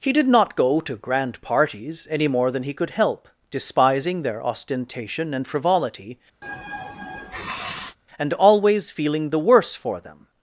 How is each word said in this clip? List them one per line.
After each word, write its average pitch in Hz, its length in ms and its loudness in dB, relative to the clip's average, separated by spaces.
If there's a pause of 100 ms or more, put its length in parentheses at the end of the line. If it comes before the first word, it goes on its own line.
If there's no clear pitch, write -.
He 262 120 0
did 269 140 2
not 240 280 4
go 139 240 2
to 139 160 -6
grand 127 480 -2
parties 143 640 -2
any 151 180 0
more 127 220 2
than 131 140 -4
he 139 100 -8
could 170 160 -4
help, 156 400 -2 (220)
despising 139 720 2
their 117 200 -4
ostentation 127 880 -4
and 135 140 -4
frivolity, 135 760 -2 (2000)
and 147 140 -4
always 208 580 4
feeling 151 380 -2
the 156 100 0
worse 202 360 6
for - 260 -6
them. 78 260 -20 (160)